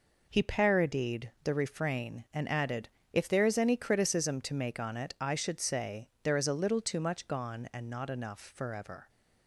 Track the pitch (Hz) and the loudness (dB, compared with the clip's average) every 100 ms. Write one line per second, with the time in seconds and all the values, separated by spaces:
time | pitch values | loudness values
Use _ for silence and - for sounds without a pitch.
0 | _ _ _ 208 - - 208 190 160 139 | _ _ _ 0 2 4 6 6 4 2
1 | 120 117 117 _ - 147 139 - 156 127 | -2 -4 -8 _ -2 0 -2 -2 -2 -2
2 | 117 110 113 151 147 151 139 120 - _ | -4 -10 -8 -6 -2 -2 0 -4 -8 _
3 | _ - - 190 214 214 233 247 - 202 | _ -2 2 4 6 4 2 2 2 2
4 | 190 175 156 135 - 143 123 113 113 113 | 4 2 0 -2 -4 -2 -2 -4 -6 -4
5 | 139 - 135 131 - 160 - 131 110 107 | -8 -4 -4 -2 -2 -2 -2 -2 -2 -8
6 | 120 _ 151 143 139 143 196 226 - 170 | -12 _ 0 2 2 0 2 0 0 -2
7 | 165 175 - 139 120 113 120 123 120 120 | -2 -4 -4 -4 -4 -8 -8 -8 -8 -6
8 | 135 127 113 104 - - 127 107 101 90 | -6 -4 -6 -8 -16 -8 -6 -6 -8 -14
9 | - _ _ _ | -16 _ _ _